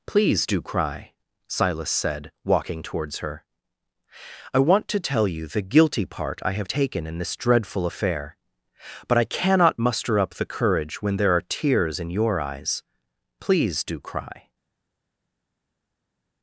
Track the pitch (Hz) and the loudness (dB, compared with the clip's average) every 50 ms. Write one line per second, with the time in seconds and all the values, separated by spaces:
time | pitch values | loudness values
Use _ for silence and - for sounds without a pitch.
0 | _ - - 208 220 170 110 90 - - 104 90 - - - 98 80 73 71 78 | _ 2 2 4 4 4 2 2 0 0 -2 -2 -2 -2 -2 -2 -2 -2 -4 -8
1 | 98 - _ _ _ _ _ _ _ _ - - 104 92 82 78 78 - - - | -12 -16 _ _ _ _ _ _ _ _ -2 -2 0 0 0 -2 -4 -4 -4 -2
2 | - 85 73 76 73 73 _ _ _ 95 98 82 - - 85 80 80 - - 82 | -2 -2 -4 -4 -10 -14 _ _ _ 2 2 2 2 -2 -8 -8 -8 -6 -4 -4
3 | 78 76 - - - 76 73 73 _ _ _ _ _ _ _ _ _ _ _ _ | -4 -4 -8 -8 -8 -8 -8 -10 _ _ _ _ _ _ _ _ _ _ _ _
4 | _ _ - - - - - - - - - 131 135 151 185 208 - - - 202 | _ _ -20 -20 -18 -18 -18 -18 -16 0 2 4 6 6 4 4 2 -2 -4 -4
5 | - - 135 117 107 98 85 80 80 78 - 110 98 95 120 151 160 156 - 123 | -2 0 0 2 2 2 0 -4 -6 -2 -4 -4 -4 6 6 6 6 6 2 -4
6 | 92 - - - 80 69 76 - - 95 95 104 98 - - 139 139 131 - 87 | -4 -4 -4 -6 -4 -4 -4 -4 -4 -4 -2 -2 -4 -4 -2 -2 -2 0 -2 -4
7 | 80 80 82 85 87 - - _ - 120 120 117 104 - - 98 87 87 - - | -4 -4 -4 -6 -6 -6 -8 _ 2 4 4 4 2 0 -4 -2 -2 -2 -2 -2
8 | 107 95 85 73 71 73 _ _ _ _ _ _ _ _ _ _ - - - - | -2 -2 -2 -2 -6 -10 _ _ _ _ _ _ _ _ _ _ -18 -18 -18 -18
9 | - - 123 117 120 - - - - 190 190 185 175 160 - - 117 123 113 - | -2 2 2 2 2 0 -4 -2 2 2 4 6 6 4 4 4 0 0 0 0
10 | - - 110 104 95 - - - 101 - - - 127 107 92 82 76 76 - - | -2 2 2 2 2 0 -2 -6 -6 -6 -2 0 2 2 2 2 0 -4 -8 -4
11 | - 104 101 98 104 95 90 87 - _ - - - 143 131 107 87 80 76 90 | -2 -2 0 2 2 4 4 2 0 _ -6 -2 0 2 2 4 2 0 -2 -4
12 | 85 85 87 101 110 113 98 82 73 69 69 69 71 - - - _ _ _ _ | -6 -4 -2 0 0 0 0 0 -2 -4 -6 -6 -6 -6 -6 -6 _ _ _ _
13 | _ _ _ _ _ _ _ _ - - 190 175 131 95 78 - - - 85 73 | _ _ _ _ _ _ _ _ 0 2 2 2 2 0 -2 -4 -4 -6 -6 -8
14 | - - - 73 - - - - _ _ _ _ _ _ _ _ _ _ _ _ | -8 -6 -6 -6 -6 -6 -14 -16 _ _ _ _ _ _ _ _ _ _ _ _
15 | _ _ _ _ _ _ _ _ _ _ _ _ _ _ _ _ _ _ _ _ | _ _ _ _ _ _ _ _ _ _ _ _ _ _ _ _ _ _ _ _
16 | _ _ _ _ _ _ _ _ | _ _ _ _ _ _ _ _